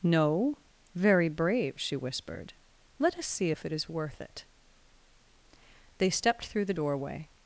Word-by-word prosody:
"No. 170 - +3 0.4
Very 180 -2 +5
brave," 165 - 0
she - - -2
whispered. 130 -1 -7 0.5
"Let 340 +4 +2
us 335 - -5
see 180 -5 +1
if 155 - -3
it - - -6
is 155 -1 -2
worth 155 -4 -6
it." - - -13 1.5
They 190 0 +3
stepped 235 +6 +2
through 210 -2 -2
the 200 - -1
doorway. 145 -2 -3
165 Hz, 145 wpm, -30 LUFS, 150-205 Hz, 1.5 s, Very